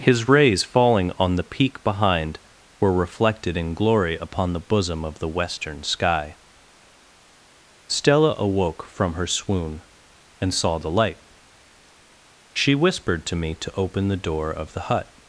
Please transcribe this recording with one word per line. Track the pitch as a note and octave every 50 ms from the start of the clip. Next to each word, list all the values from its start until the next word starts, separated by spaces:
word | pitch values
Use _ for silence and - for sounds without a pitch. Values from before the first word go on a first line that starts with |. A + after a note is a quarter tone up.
His | - C3+ B2 A#2 A2+ A#2+
rays | C#3 D3 D3 B2+ G2 F2 -
falling | - - B2+ B2 A#2+ A#2 G2+ F2+ F2+ - -
on | F#2+ F2+ F2+
the | F2+ F2
peak | - - - C3+ C3 - - -
behind | A2 G2+ G2 G#2+ G2 F2+ E2 D#2 D#2 D#2 - - - - - _ _ _ _
were | G#2 G2 F#2
reflected | F2+ F2+ F2 - - A2+ A2 G#2+ - - F2+ E2
in | E2+ E2 E2 E2
glory | - G#2 A2 A2+ G#2+ F#2 E2 E2 -
upon | E2+ - - - F#2 F2+ F2
the | E2
bosom | D#2+ - A2 G#2 F#2 F2 E2 D#2+ D#2+
of | D#2 D#2+ -
the | F2
western | D#2+ D#2+ F2 F2 E2+ - - - D#2 D2 D2 D2
sky. | - - - G2 F2 E2+ D#2 D2+ D2+ D#2 - _ _ _ - - _ _ _ _ - _ _ _ _ _ _ _ _ _ _ _ _ _ _ _ _ _ _ _ -
Stella | - - - D3 C#3+ D3+ D#3 D#3 -
awoke | - G#2 G2+ F#2+ G2 F#2 E2 D#2+ - -
from | - - - G#2 F2+ D#2+
her | E2+ F2+
swoon | E2 - - - - G2+ F2+ E2 D#2 D#2 D#2+ - - _ - _ _ _ _ _ _ _ _
and | G#2 F#2+ -
saw | - - F#2 E2
the | D#2+ D#2 D#2+
light. | E2 G#2 A2 F#2 C#2+ - - - - - _ _ _ _ _ _ _ _ _ _ _ _ _ _ _ _ _ _ _ _ _ _ -
She | - - C#3 C#3
whispered | C#3 D#3+ F#3 F#3 - - - F2+ D#2+ -
to | - F2+
me | E2+ E2 D#2+ D#2+
to | - - - -
open | - F#2+ F2+ - G2 G2
the | G2 G2
door | F2 - E2+ D#2+ D#2 D#2 D#2
of | D#2 D#2+ D#2+ -
the | - G2 G#2
hut. | - B2 G2+ - - _ - -